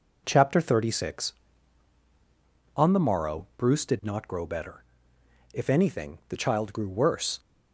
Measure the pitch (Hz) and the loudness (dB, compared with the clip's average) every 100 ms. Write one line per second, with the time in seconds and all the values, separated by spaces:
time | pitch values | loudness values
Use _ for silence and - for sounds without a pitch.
0 | _ _ - 143 139 180 - 117 113 - | _ _ 2 4 6 2 2 0 0 -4
1 | 80 - - _ _ _ _ _ _ _ | -6 -6 -10 _ _ _ _ _ _ _
2 | _ _ _ _ _ _ _ - 160 190 | _ _ _ _ _ _ _ 2 4 4
3 | 143 92 78 80 95 - 123 147 - 123 | 4 2 0 -6 -10 -2 2 2 0 -4
4 | 107 104 - 90 82 85 78 - _ _ | -2 -6 -6 -8 -6 -8 -8 -16 _ _
5 | _ _ _ _ _ 107 120 143 190 - | _ _ _ _ _ -6 0 2 2 -2
6 | 73 76 _ - - 110 107 - 101 92 | -12 -14 _ -4 0 0 -2 -6 -6 0
7 | 156 - - - _ _ _ | 0 0 -6 -8 _ _ _